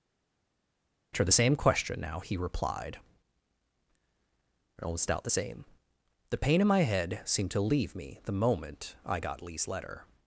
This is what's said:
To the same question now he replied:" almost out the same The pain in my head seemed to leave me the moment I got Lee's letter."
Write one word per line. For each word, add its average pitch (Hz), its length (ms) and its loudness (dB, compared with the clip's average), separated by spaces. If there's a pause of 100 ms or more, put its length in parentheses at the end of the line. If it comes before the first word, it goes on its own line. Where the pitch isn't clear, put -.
(1120)
To - 100 4
the 87 80 4
same 127 260 6
question - 440 0
now 80 200 -6
he - 160 -6
replied:" 76 640 -6 (1800)
almost 85 280 -2
out - 140 0
the - 60 -4
same - 380 -4 (640)
The - 80 0
pain 165 240 4
in 208 60 6
my 196 140 6
head 101 420 0
seemed - 280 0
to 104 80 2
leave 110 360 2
me 71 300 -10
the 107 60 -2
moment 98 720 -2
I 90 140 -2
got 76 220 -6
Lee's 85 260 -6
letter." - 380 -8 (200)